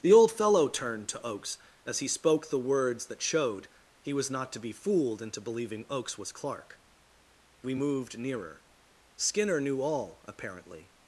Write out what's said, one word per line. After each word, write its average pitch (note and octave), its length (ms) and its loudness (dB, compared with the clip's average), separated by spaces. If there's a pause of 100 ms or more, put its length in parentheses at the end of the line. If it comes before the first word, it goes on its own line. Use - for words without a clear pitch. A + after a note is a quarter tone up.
The F3 100 6
old A3 200 12
fellow G#3 360 4
turned A2+ 420 -4
to - 120 -8
Oakes G#2+ 360 -8 (280)
as B2 140 -4
he C#3 80 -2
spoke D#3 420 2
the C#3 100 0
words B2+ 460 0
that - 160 -12
showed A#2+ 460 0 (340)
he C#3+ 120 -6
was C3+ 180 -2
not C3 220 -4
to A#2+ 60 -10
be A2 120 -8
fooled C3 500 0
into A2 180 -8
believing A2+ 500 -6
Oakes C3 280 -6
was G2+ 140 -10
Clark. - 480 -10 (840)
We C3 120 -4
moved C3+ 440 -4
nearer. A2+ 460 -8 (540)
Skinner G3+ 420 0
knew C#3 220 -2
all, C3 420 -4
apparently. F2 680 -14 (160)